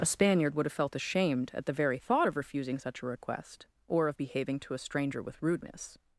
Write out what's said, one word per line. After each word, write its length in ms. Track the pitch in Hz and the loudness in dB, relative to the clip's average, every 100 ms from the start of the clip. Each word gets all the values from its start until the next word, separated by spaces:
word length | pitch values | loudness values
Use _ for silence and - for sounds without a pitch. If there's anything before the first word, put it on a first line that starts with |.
A 40 | |
Spaniard 500 | 170 - 202 185 147 | 0 4 6 6 4
would 100 | 147 | 2
have 80 | 147 | -2
felt 220 | - 143 | 0 -2
ashamed 560 | 139 - 185 185 127 127 | -2 -2 2 2 2 -2
at 140 | - 127 | -2 -2
the 100 | 143 | 2
very 220 | 147 127 | 2 0
thought 280 | - 262 | 2 4
of 120 | 240 143 | 4 2
refusing 420 | 139 143 131 135 | -4 -4 -2 -2
such 240 | 127 - | -4 -6
a 60 | 123 | -6
request, 580 | 123 - 113 - - - _ _ | -6 -6 -6 -8 -20 -20 _ _
or 200 | 170 156 | 2 2
of 120 | 143 | 0
behaving 420 | 139 135 135 139 | -2 -2 -2 -4
to 140 | - | -4
a 40 | 131 | -8
stranger 440 | - 147 139 131 | -4 -2 0 -2
with 180 | 117 - | -8 -2
rudeness. 580 | 156 170 - - - - _ | -2 -2 -4 -14 -16 -18 _